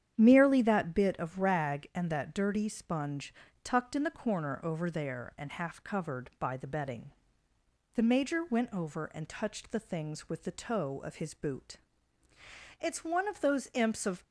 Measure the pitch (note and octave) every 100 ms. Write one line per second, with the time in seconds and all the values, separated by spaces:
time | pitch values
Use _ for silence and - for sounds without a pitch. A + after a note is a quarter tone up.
0 | _ - A3+ C4+ C#4 C4+ A3+ G#3 E3+ E3
1 | G3 - E3 F#3 F#3+ F3+ D3+ D3 - -
2 | F3 D#3 C3 E3+ G3+ G#3 G#3+ - - E3
3 | D3 C#3+ - - - _ - B3 B3 D4
4 | D4+ - A#3 F#3+ D3 C3+ E3+ D#3+ F3 E3
5 | C#3+ B2 A#2 - C#3 - E3+ - - G3+
6 | E3+ B2+ C#3+ _ C#3 C3 C#3 D3+ C3+ A#2
7 | C#3 _ _ _ _ _ _ _ _ -
8 | A#3 B3+ C#4 E4+ E4+ A3+ B3 F#3+ D#3+ D#3+
9 | D#3 D3+ D#3 - G#3+ - - A3 - F3
10 | D3+ D3+ - D#3+ - - - A3+ C#3 C#3
11 | - - D#3+ - D#3 C3 - - _ _
12 | _ _ _ _ - - - - D#4+ -
13 | D#4+ E4+ G4+ - C#4+ C#4 - B3+ A3+ A3
14 | G#3 F3+ _